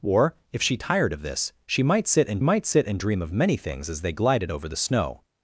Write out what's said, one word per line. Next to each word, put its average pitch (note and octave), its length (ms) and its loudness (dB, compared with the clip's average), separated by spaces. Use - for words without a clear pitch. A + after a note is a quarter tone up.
Or, A2 320 4
if A#2+ 120 -4
she B2+ 140 0
tired E3 360 0
of D2 80 -8
this, C#2+ 320 -6
she - 160 0
might F#3 240 2
sit - 200 2
and G2+ 140 -2
might F#3 240 2
sit C#3 200 2
and G2+ 140 -2
dream G2 220 0
of D#2+ 100 -4
many C#3+ 240 2
things C#2+ 340 -8
as D#2 120 -6
they E2+ 100 -2
glided G#2+ 400 0
over D#2 160 -6
the D2+ 80 -8
snow. E2 460 -2